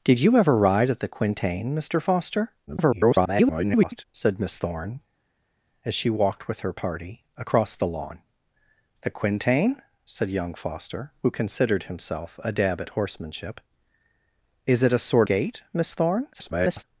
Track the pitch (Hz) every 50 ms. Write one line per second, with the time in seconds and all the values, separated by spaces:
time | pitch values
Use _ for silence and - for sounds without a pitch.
0 | _ - 127 120 135 214 247 247 196 151 131 110 101 95 95 104 120 131 123 -
1 | - - - - 113 104 104 - - 92 87 92 101 127 147 156 151 - - 160
2 | - - 185 180 - - - 208 220 - _ _ _ - 156 - - 143 120 -
3 | 214 233 - 190 185 - 190 208 226 269 - - - 208 - 233 202 - - -
4 | - _ - - - 110 95 98 98 87 - - - 87 87 90 92 98 120 135
5 | _ _ _ _ _ _ _ _ _ _ _ _ _ _ _ _ _ 120 107 -
6 | - 120 110 104 101 98 - _ - - 107 - - 95 - - - 92 82 80
7 | 85 90 113 _ _ _ _ - 120 - - 117 107 - - - - 87 82 78
8 | 71 71 - - _ _ _ _ _ _ _ _ _ _ _ _ _ _ _ _
9 | - - - - - 101 104 101 - 123 127 139 185 247 277 - _ _ _ _
10 | _ - - - 113 95 95 95 87 87 87 - - 82 78 80 - - - 90
11 | 127 147 _ _ - 123 - - 113 104 - - 135 110 104 92 - - 90 85
12 | - - 82 78 82 - - - - 113 104 110 101 95 90 87 107 - - 110
13 | 104 95 - - 82 80 78 - - 90 - - _ _ _ _ _ _ _ _
14 | _ _ _ _ _ _ _ _ _ _ _ _ _ - 127 113 127 123 120 117
15 | - - - 120 107 98 98 98 127 214 - - _ _ - 170 165 - - -
16 | 165 165 185 233 285 - - - - - - 175 185 185 175 - - _ _ _